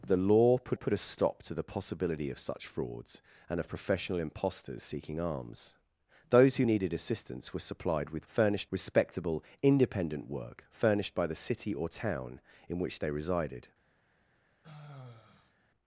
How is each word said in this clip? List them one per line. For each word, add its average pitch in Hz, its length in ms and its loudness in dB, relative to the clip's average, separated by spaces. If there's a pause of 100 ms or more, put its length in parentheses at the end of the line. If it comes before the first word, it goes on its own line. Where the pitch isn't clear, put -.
The 95 120 4
law 110 400 6
put - 220 -4
put - 200 -2
a 101 40 2
stop - 460 -2
to - 120 -8
the 78 80 -4
possibility 82 680 -4
of 64 80 -10
such - 280 -8
frauds, 58 540 -8 (280)
and 87 100 -2
of 82 80 -4
professional 92 520 -2
impostors 78 640 -4
seeking 76 380 -6
alms. 67 560 -6 (540)
Those 127 280 8
who 131 80 4
needed 101 300 4
assistance - 600 -4
were - 160 -4
supplied 76 420 -2
with 78 180 -8
furnished 104 460 2
respectable, 87 760 0 (180)
independent 98 680 4
work 60 420 -10
furnished 104 420 2
by 87 140 0
the 80 80 -4
city - 400 -2
or 71 120 -2
town 65 540 -6 (280)
in 87 100 -4
which 87 200 -4
they 80 120 -2
resided. 76 580 -4 (2250)